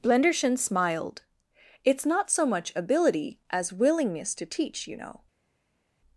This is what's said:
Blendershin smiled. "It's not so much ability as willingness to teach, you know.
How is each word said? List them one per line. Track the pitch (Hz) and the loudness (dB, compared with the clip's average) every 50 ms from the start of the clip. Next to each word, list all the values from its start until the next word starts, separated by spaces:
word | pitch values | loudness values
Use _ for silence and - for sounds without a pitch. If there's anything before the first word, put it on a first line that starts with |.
Blendershin | - 233 240 247 277 349 320 - - 254 247 | 4 4 4 6 6 4 2 2 0 0 0
smiled. | 254 - - 196 180 180 170 165 160 - 175 - - _ _ _ _ _ _ _ _ - - - _ _ | 0 -2 0 2 2 2 2 0 -2 -6 -8 -10 -14 _ _ _ _ _ _ _ _ -20 -20 -20 _ _
"It's | 254 269 269 - | 2 2 2 0
not | 294 330 381 403 - | 0 0 0 0 0
so | - - 311 | 0 0 2
much | 262 202 175 170 - - | 0 0 -2 -4 -4 -6
ability | 180 175 180 262 330 349 196 160 156 151 - - _ _ _ | -6 -2 0 2 4 4 2 2 0 -6 -6 -12 _ _ _
as | - 185 180 180 185 | -4 -4 -4 -4 -2
willingness | 185 240 285 320 330 285 208 170 151 - - - | 2 2 2 2 2 0 -2 -4 -4 -6 -8 -8
to | - - | -8 -10
teach, | - - - 311 - - - - | -8 -4 -4 -4 -4 -4 -10 -12
you | - - | -10 -12
know. | - - - - - _ _ _ _ _ _ _ _ _ _ _ _ _ _ _ _ _ _ _ | -14 -14 -16 -16 -18 _ _ _ _ _ _ _ _ _ _ _ _ _ _ _ _ _ _ _